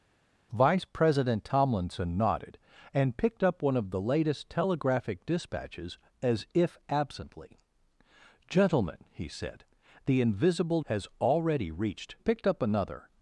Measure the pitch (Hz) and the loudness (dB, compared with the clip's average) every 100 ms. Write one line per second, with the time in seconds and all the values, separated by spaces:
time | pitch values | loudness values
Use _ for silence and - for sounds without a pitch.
0 | _ _ _ _ _ 104 135 185 - - | _ _ _ _ _ 2 4 4 -4 2
1 | 160 139 127 110 - 135 139 104 90 - | 4 4 2 -2 0 2 2 0 -2 -4
2 | 87 87 110 82 - - _ - - 139 | -2 2 0 0 -6 -20 _ -20 -6 0
3 | 135 - 226 _ 185 - 143 127 98 92 | 0 0 -2 _ 0 2 0 0 -2 -4
4 | 104 147 156 139 - - 190 170 135 127 | 0 0 0 -4 -6 -4 -2 0 0 0
5 | - 92 - 170 - 90 - - 87 - | -2 -8 -4 -6 -4 -10 -10 -12 -12 -12
6 | _ _ 127 110 - 170 175 - - 143 | _ _ -2 -2 0 0 0 -2 -4 -2
7 | 147 - - - 76 - _ _ _ _ | -2 -8 -14 -16 -20 -20 _ _ _ _
8 | _ _ - _ _ 175 196 143 87 - | _ _ -20 _ _ 2 4 4 0 -6
9 | - - 78 - - - - _ _ - | -20 -10 -10 -8 -10 -10 -20 _ _ -8
10 | - 131 117 101 170 170 170 165 147 107 | 0 2 2 4 2 2 0 -2 -2 -4
11 | - _ 113 160 165 147 87 78 107 - | -4 _ 0 2 0 -2 -4 -2 -4 -4
12 | - - - 226 196 170 113 104 90 69 | -14 -6 -4 0 -2 0 0 0 -2 -8
13 | - _ | -16 _